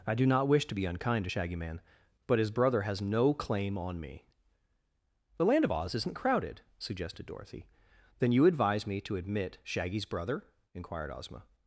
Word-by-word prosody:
"I 110 - 0
do 130 +3 +3
not 130 +1 +4
wish 145 +1 +5
to 110 - -7
be 95 -1 -1
unkind 95 +5 -1
to - - -6
Shaggy 85 -1 -3
Man, 80 0 -8 0.5
but 120 - +4
his 110 -1 +1
brother 125 -1 +3
has 100 -1 -3
no 115 +8 +3
claim 100 -7 -3
on 90 -1 -6
me." 70 -5 -13 1.1
"The - - +3
Land - - +6
of - - +1
Oz - - -3
isn't - - -2
crowded," - - 0 0.2
suggested - - -8
Dorothy. - - -14 0.5
"Then 125 -2 +3
you 125 +3 +7
advise 105 - +4
me 100 0 -4
to 105 - -5
admit 95 +1 -4
Shaggy's 100 +4 -3
brother?" 85 -3 -5 0.3
inquired 85 -4 -8
Ozma. 65 - -12
100 Hz, 185 wpm, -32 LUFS, 90-120 Hz, 1.1 s, you